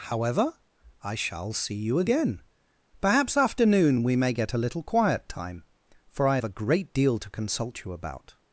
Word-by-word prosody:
However, 120 - -1 0.5
I 100 +2 -5
shall 110 0 -4
see 105 - -2
you 110 +9 -1
again; 240 - +1 0.6
perhaps 265 +7 +3
afternoon 205 - +5
we 125 +1 +1
may 125 0 +2
get 115 -2 -3
a 125 - -2
little 120 +7 -2
quiet 225 +5 +1
time, 85 -1 -10 0.4
for 140 - 0
I 135 0 +3
have 125 -3 -1
a 110 0 -8
great 165 - 0
deal 135 -4 +2
to 105 -1 -12
consult 110 +3 -5
you 95 - -10
about." 80 -7 -12
125 Hz, 175 wpm, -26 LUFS, -, 0.6 s, afternoon